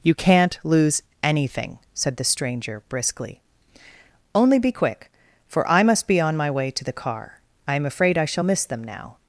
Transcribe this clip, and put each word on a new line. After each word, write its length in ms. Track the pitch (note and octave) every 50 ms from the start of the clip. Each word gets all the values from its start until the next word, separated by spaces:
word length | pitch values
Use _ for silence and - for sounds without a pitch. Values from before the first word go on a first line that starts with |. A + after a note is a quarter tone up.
| _
"You 120 | E3 D#3
can't 420 | - - F#3 F#3 F3+ F3+ F3 - - -
lose 380 | D#3 D#3+ D#3+ D#3 D3+ D3 - _ _ _ _
anything," 580 | - D3+ D3+ D3+ C#3 B2+ - - A#2 - B2 - _ _ _
said 240 | - - D3 B2+
the 60 | - B2+
stranger 580 | - - - C#3+ B2 B2 A#2+ A2+ - G#2+ G#2+ _ _
briskly. 520 | C3 B2+ A#2+ - - - B2+ - - _ _ _ _ _ _ _ _ - - - - - _ _ _ _ _ _ _
"Only 260 | G3+ A#3+ B3+ C4+ C4
be 120 | A#3 B3+
quick, 400 | A#3 - F3 A#2+ G#2+ _ - _ _ _ _ _ _ _ _
for 200 | _ - D#3+ -
I 160 | - E3+ F3+ G#3
must 240 | A3+ A3+ - -
be 120 | - G3 F3
on 160 | D#3+ D#3 D#3+
my 120 | D#3 D3 D3
way 220 | C#3 C#3 C3+ C3
to 120 | - - C3
the 100 | C3 -
car. 480 | - - C3 A2+ A2 G#2+ - - _ _ _ _ _ _
I 80 | - C#3
am 100 | C#3+ D3
afraid 320 | C#3+ - - F#3 F3+ F3
I 80 | E3+ D#3
shall 180 | D3 - F3+
miss 220 | F3 F#3 G3 - -
them 180 | - B2+ A#2
now." 340 | A2+ A2+ G#2 G2 G2 A2+ A2+ _ _